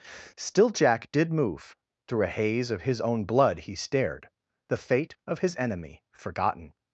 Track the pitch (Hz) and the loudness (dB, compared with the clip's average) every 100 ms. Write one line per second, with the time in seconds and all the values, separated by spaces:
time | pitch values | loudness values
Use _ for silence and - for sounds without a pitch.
0 | - - - - - - 233 - 139 113 | -18 -20 -20 -12 -2 4 4 6 4 4
1 | - 143 165 160 120 76 - - _ _ | 0 0 2 2 0 -2 -12 -20 _ _
2 | - 107 90 - 107 117 120 98 131 113 | -4 0 0 0 0 0 -2 -4 -2 -2
3 | 113 117 104 123 127 87 - 92 - 135 | 0 -2 2 4 4 2 -10 -12 -2 0
4 | 101 65 - _ _ _ _ 131 - 127 | 0 -4 -16 _ _ _ _ -6 0 0
5 | 160 - - 170 185 175 123 92 78 67 | 0 -12 -8 -2 -2 -2 -4 -6 -10 -16
6 | _ _ - 85 95 - 73 _ _ | _ _ -8 0 0 -2 -14 _ _